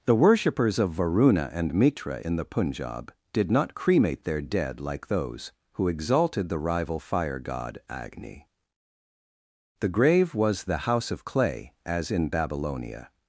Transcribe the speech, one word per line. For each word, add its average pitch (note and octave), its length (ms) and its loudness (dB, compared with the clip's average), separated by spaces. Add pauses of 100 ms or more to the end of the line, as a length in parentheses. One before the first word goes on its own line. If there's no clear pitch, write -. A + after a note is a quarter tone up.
The A#2+ 100 6
worshippers C3 640 4
of F#2+ 120 2
Varuna F2 600 4
and D#2+ 200 -2
Mitra F2 520 0
in E2+ 100 0
the E2 100 -4
Punjab C2 680 -4 (200)
did G2 180 0
not C#3 240 0
cremate A#2 480 2
their D#2 180 -2
dead C#2 380 -4
like C#2+ 280 -8
those C2 440 -4 (220)
who F#2+ 140 0
exalted F2+ 640 0
the E2+ 100 -4
rival E2 400 -2
fire D2+ 400 -4
god B1+ 480 -8
Agni. A#1 600 -12 (1300)
The G2+ 80 0
grave D#3 440 2
was G#2+ 300 0
the E2+ 140 -2
"house A#2+ 340 -2
of E2 120 -6
clay", D2 500 -2 (120)
as E2+ 260 -4
in E2 180 0
Babylonia. C#2+ 800 -4 (180)